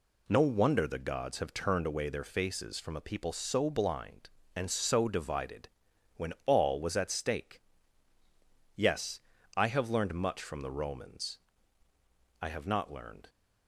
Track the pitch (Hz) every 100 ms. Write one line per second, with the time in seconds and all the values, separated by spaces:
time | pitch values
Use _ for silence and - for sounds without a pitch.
0 | _ _ - 110 151 107 120 127 73 65
1 | 67 67 65 - 80 - - 92 80 76
2 | 73 71 69 95 95 - 55 - - 76
3 | - 104 85 - - 131 151 135 95 69
4 | 50 50 - - - - 95 - - 120
5 | 117 98 73 71 65 53 - _ _ _
6 | _ - 85 - - 131 71 69 82 98
7 | 92 - - 101 - - _ _ _ _
8 | _ _ _ _ _ _ _ - 101 80
9 | - - _ _ _ - 110 139 117 117
10 | 101 85 90 - - 73 67 69 73 67
11 | 52 - - - _ _ _ _ _ _
12 | _ _ _ _ 82 80 78 104 - 71
13 | 58 52 - _ _ _